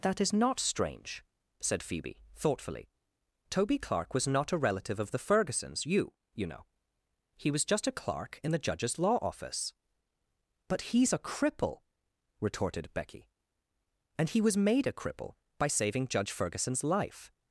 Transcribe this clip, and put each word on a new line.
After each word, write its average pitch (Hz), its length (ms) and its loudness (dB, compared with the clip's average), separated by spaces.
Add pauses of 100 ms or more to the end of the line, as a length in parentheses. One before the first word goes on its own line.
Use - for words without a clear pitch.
"That 190 200 0
is 196 120 2
not 240 260 2
strange," - 640 -2 (360)
said - 240 0
Phoebe, 78 400 -6 (100)
thoughtfully. 85 540 -2 (640)
"Toby 196 260 2
Clark - 380 -2
was 131 120 2
not 139 240 0
a 185 60 2
relative 104 420 0
of 104 120 -2
the 131 80 -2
Fergusons, 196 640 0
you 180 280 0 (200)
you 101 140 -4
know; 73 180 -10 (680)
he - 160 -2
was 147 160 0
just 208 180 2
a 262 120 0
clerk - 500 -4
in 156 60 0
the 160 120 0
judge's 98 380 -2
law 190 220 4
office." - 520 -4 (920)
"But - 260 -2
he's 247 180 6
a 170 60 2
cripple," - 640 -2 (580)
retorted 90 540 -2
Becky, - 340 -8 (920)
"and 160 100 2
he 226 140 2
was 208 140 4
made 208 300 4
a 113 60 0
cripple - 420 -6 (220)
by 147 120 2
saving 120 400 0
Judge 101 220 0
Ferguson's 107 540 -2
life." - 460 -2 (200)